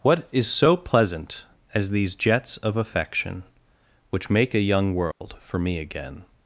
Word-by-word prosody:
What 165 -2 +4
is 125 -3 +2
so 155 +6 +6
pleasant 110 - 0 0.3
as 100 -2 0
these 100 -3 0
jets 115 +6 +1
of 110 -1 -3
affection 110 -4 -3 0.7
which - - -4
make 115 +4 +3
a - - +4
young 100 -2 +2
world 85 -3 -5
for 95 - -6
me 90 0 -2
again? 75 -2 -10
105 Hz, 160 wpm, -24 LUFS, 90-115 Hz, 0.7 s, so